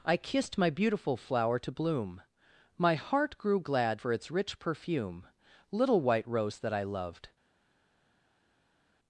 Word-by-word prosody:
I 165 +1 +4
kissed 270 +5 -2
my 175 -3 +4
beautiful 195 - +1
flower 120 +1 0
to - - -7
bloom, 125 - -3 0.5
My 170 -2 +4
heart 280 - 0
grew 200 -1 +2
glad 125 - 0
for 120 +2 -2
its 115 - -4
rich 190 +5 -2
perfume, 140 - -4 0.5
Little 235 -1 +4
white 120 -6 +2
rose 110 -3 -1
that 115 - -3
I 100 -1 0
loved. 95 -4 -7
140 Hz, 140 wpm, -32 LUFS, 110-180 Hz, 0.5 s, I